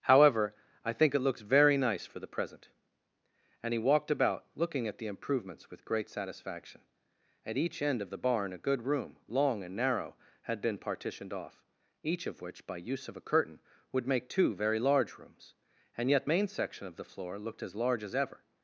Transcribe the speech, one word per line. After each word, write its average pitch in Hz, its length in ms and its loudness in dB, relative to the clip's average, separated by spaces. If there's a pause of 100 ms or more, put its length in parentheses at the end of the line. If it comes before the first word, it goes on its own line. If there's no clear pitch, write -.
However, 131 520 6 (300)
I 117 100 -2
think 143 200 4
it 139 80 2
looks 131 200 0
very 139 360 6
nice 117 300 0
for - 120 -10
the 85 80 -8
present"; - 420 -6 (920)
and 117 80 -2
he 117 60 0
walked 135 320 2
about, 123 460 2
looking 139 320 -2
at 104 100 -6
the 113 80 -8
improvements 101 640 -4
with - 160 -16
great 110 240 -2
satisfaction. 95 720 -8 (640)
At 110 100 -6
each 151 280 0
end 135 180 0
of 95 80 -4
the 95 80 -6
barn 101 340 0
a 92 60 -8
good 135 240 -2
room, 113 360 -2 (100)
long 123 360 0
and 90 120 -8
narrow, 107 400 -2 (280)
had 117 160 -4
been 104 200 -2
partitioned 98 520 -6
off, 90 320 -8 (380)
each 175 240 -2
of 92 160 -6
which 87 240 -10
by 92 120 -6
use 113 300 -6
of 98 80 -12
a 95 120 -12
curtain - 320 0 (320)
would 123 160 -2
make 127 200 0
two 151 280 2
very 107 240 0
large 135 400 2
rooms, - 340 -20 (420)
and 120 140 0
yet 139 200 4
main 190 160 2
section 101 400 -6
of 87 100 -10
the - 140 -10
floor 95 300 -6
looked 110 240 -6
as 92 100 -8
large 117 300 0
as 101 100 -8
ever. 135 300 -4 (200)